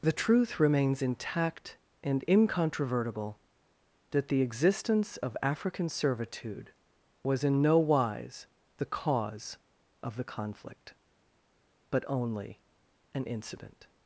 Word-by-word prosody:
The 160 - +4
truth 230 +8 +3
remains 140 -3 +4
intact 160 +6 -2 0.3
and 135 -1 0
incontrovertible, 125 - +2 0.7
that 140 -1 0
the 135 -2 +3
existence 195 - +2
of 125 -3 -6
African 165 +5 -1
servitude 120 -7 -4 0.5
was 135 0 0
in 140 0 +4
no 155 +2 +7
wise 130 - +1 0.3
the - - -2
cause - - -3 0.5
of 120 -1 -7
the 125 - -4
conflict, 105 -3 -10 1.0
but - - 0
only 120 -6 -4 0.5
an 135 -1 -3
incident. 115 -2 -10
135 Hz, 105 wpm, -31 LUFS, 120-160 Hz, 1.0 s, no